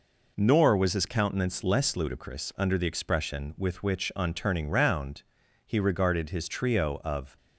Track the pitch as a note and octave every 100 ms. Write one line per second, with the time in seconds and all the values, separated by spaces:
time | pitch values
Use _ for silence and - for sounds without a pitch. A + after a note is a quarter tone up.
0 | _ _ _ - G#2 D3+ D3 G2+ F#2+ G2
1 | - A2+ G#2 F#2+ F#2 - F#2+ A2 C#3 F#2
2 | D2+ C2 - C2 - - F#2+ F#2 E2+ -
3 | - E2 - D2 D2 D2+ F#2 - G2+ F#2
4 | - - E2+ E2+ G#2 F2 D2+ G2+ C#3+ D#2+
5 | C#2 C#2+ _ _ _ _ _ A2 G2 F#2
6 | F#2 E2+ D#2 F2+ - - B2+ A2 D2+ C#2+
7 | D#2 C#2+ C2 _ _